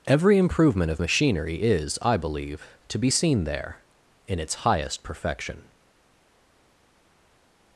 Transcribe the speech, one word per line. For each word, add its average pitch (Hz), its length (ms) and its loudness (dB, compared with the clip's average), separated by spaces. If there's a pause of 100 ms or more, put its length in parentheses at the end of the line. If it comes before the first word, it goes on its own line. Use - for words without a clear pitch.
Every 180 320 6
improvement 139 500 4
of 80 100 -2
machinery 82 640 0
is, 87 400 0
I 117 140 2
believe, 73 640 -6 (100)
to - 100 -8
be 120 120 0
seen 135 360 2
there, - 340 -6 (500)
in 95 100 -4
its 78 180 -6
highest 82 460 -2
perfection." - 680 -10 (2000)